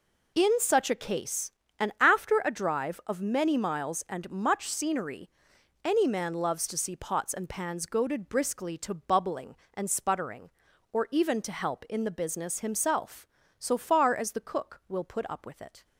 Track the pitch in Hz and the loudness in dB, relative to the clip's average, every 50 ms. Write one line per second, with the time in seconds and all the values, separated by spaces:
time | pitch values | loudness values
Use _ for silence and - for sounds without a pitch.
0 | _ _ _ _ _ _ _ 311 370 415 453 480 - - 302 269 - - 233 - | _ _ _ _ _ _ _ 4 4 6 4 4 4 4 4 4 4 2 -2 -2
1 | - - 208 147 - - - - - - _ _ _ _ _ _ 214 214 - _ | -2 -4 -4 -4 -4 -6 -6 -6 -6 -8 _ _ _ _ _ _ -2 -2 2 _
2 | 254 311 403 427 - - 427 440 - 302 226 - 247 165 151 143 135 156 175 - | 6 6 6 6 4 2 2 2 2 0 -2 0 0 0 0 0 -2 -4 -6 -6
3 | _ - 202 175 196 202 233 269 311 320 302 254 214 175 151 147 143 143 196 - | _ -6 -4 -2 -2 0 2 2 4 4 2 2 2 0 0 0 -2 -2 -4 -6
4 | - - 190 175 175 185 185 190 208 277 381 - - - - - 302 311 320 262 | -6 -6 -8 -8 -6 -6 -6 -2 2 2 2 2 0 -6 -6 -2 -2 0 0 0
5 | 185 147 127 - - _ _ _ _ _ _ _ _ _ _ _ _ 320 415 466 | -2 -4 -8 -10 -14 _ _ _ _ _ _ _ _ _ _ _ _ 2 4 4
6 | 403 277 214 185 175 170 165 170 170 170 165 165 - - 175 170 - - 180 - | 4 4 2 0 0 -2 -2 0 0 0 0 0 -2 -4 -2 -4 -4 -4 -6 -10
7 | - - 190 160 - - - 190 185 - - - 180 175 170 175 165 - - 226 | -4 0 0 0 0 -2 -6 -6 -6 -8 -6 -6 -6 -4 -4 -6 -6 -2 0 0
8 | 240 247 294 240 185 _ 220 254 285 - - - 185 175 165 160 - - 196 160 | 2 2 0 -4 -4 _ 0 0 0 0 -4 -6 -8 -8 -8 -8 -8 -8 -8 -8
9 | _ - 185 190 180 190 160 127 135 - 120 _ _ _ _ - 202 190 - - | _ 4 4 4 4 2 -6 -6 -8 -12 -18 _ _ _ _ -6 -2 -2 -2 0
10 | _ 196 190 185 170 127 101 117 95 - _ _ _ _ _ _ _ _ - 220 | _ 0 0 0 -2 -8 -8 -12 -16 -20 _ _ _ _ _ _ _ _ -2 -2
11 | 220 - 262 311 339 320 254 220 - - 175 - 190 156 131 - - - 214 220 | -2 2 2 2 2 2 0 -2 -2 -6 -8 -4 -4 -4 -4 -4 -8 -6 -4 -2
12 | 220 208 170 - 170 160 - 170 165 180 - - - 220 220 - - 311 311 - | -2 -2 -2 -4 -4 -4 -4 -6 -4 -6 -6 -4 -4 -4 -2 0 0 0 0 0
13 | - - - - - _ _ _ _ _ _ _ - - 247 247 - - 330 320 | -2 -6 -18 -20 -20 _ _ _ _ _ _ _ -2 0 0 -2 2 4 4 6
14 | 285 247 247 - 233 220 - 220 _ - - 302 - _ - - _ _ 185 185 | 6 4 4 2 -2 -4 -4 -6 _ -4 -4 -4 -4 _ -18 -20 _ _ -4 -4
15 | 175 _ - 226 - - 156 - - - 143 _ - - _ - _ _ _ | -4 _ -6 -6 -4 -4 -10 -10 -12 -16 -14 _ -18 -20 _ -20 _ _ _